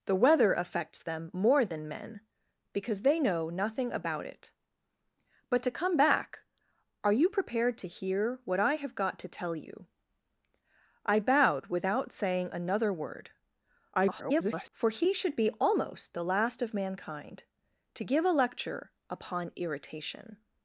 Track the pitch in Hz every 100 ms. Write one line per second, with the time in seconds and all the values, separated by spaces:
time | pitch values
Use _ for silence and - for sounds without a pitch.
0 | - 190 254 311 214 170 180 175 160 -
1 | - 160 165 180 208 285 240 156 151 143
2 | - 202 _ _ _ _ _ 208 - 196
3 | 254 330 254 170 160 175 214 220 247 -
4 | 165 156 - - - _ _ _ _ _
5 | _ _ _ _ _ 247 247 - 359 320
6 | 302 98 - - _ _ _ _ _ _
7 | 208 220 349 381 370 233 240 240 175 -
8 | 190 190 226 254 - 185 226 302 277 -
9 | 190 - 170 - 175 160 - - 180 _
10 | _ _ _ _ _ _ _ _ _ _
11 | - 208 214 277 220 143 - 175 190 226
12 | 247 - 190 180 180 175 175 208 214 175
13 | 135 - - _ _ _ _ _ _ -
14 | 196 - - 302 202 - - - 226 220
15 | 339 392 370 254 220 - 294 415 - -
16 | - - 175 190 233 - 226 208 190 190
17 | - 151 - - _ _ _ _ _ -
18 | 190 285 359 311 254 - - 147 - _
19 | _ 185 - 180 175 - 170 147 - 156
20 | - - - - _ _